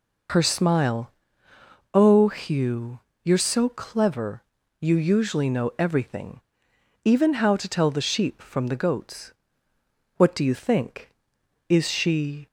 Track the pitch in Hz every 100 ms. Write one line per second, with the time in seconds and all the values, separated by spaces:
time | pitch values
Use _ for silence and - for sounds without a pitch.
0 | _ _ - 175 160 - 175 170 135 117
1 | 117 _ _ _ _ - - _ _ 196
2 | 208 208 214 - - 143 127 120 117 123
3 | _ _ 170 180 - 240 247 - - 226
4 | 214 120 107 117 _ _ _ _ 160 165
5 | 160 208 214 156 139 123 120 - 170 151
6 | - 101 95 - _ _ _ _ _ _
7 | 220 247 311 254 214 196 185 - 156 143
8 | - - 180 - - 139 127 131 175 120
9 | - - - _ _ _ _ _ _ _
10 | _ _ 175 - 139 123 - 214 - -
11 | - _ _ _ _ _ _ 170 160 -
12 | 175 160 147 147 143